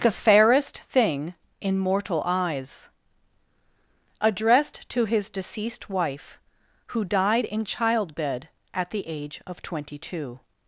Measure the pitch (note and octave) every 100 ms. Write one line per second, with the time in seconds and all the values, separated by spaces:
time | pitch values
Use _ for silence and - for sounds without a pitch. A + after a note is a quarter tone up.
0 | A3+ - - G#3 A3 C4 - - - C4
1 | G#3 C#3 D#3 - _ _ G3 F#3+ F#3+ F#3+
2 | G3+ E3 F3 F#3 F3+ C#3+ C3+ - - _
3 | _ _ _ _ _ _ _ _ _ _
4 | _ _ A3 F#3+ A3 B3+ D4 - - B3+
5 | G#3+ G#3+ G3+ G3 F#3 - A3 - - F#3+
6 | D#3+ C#3 - - _ _ _ _ - A#3
7 | F#3+ G3 F#3+ A3+ B3 G#3+ A3 - A3+ A3+
8 | F3+ D3+ D3 B2+ C#3+ _ _ F#3 F3+ G#3+
9 | - D3+ D3 - - F3 - D#3+ C#3+ D3
10 | - E3+ C#3 B2 _ _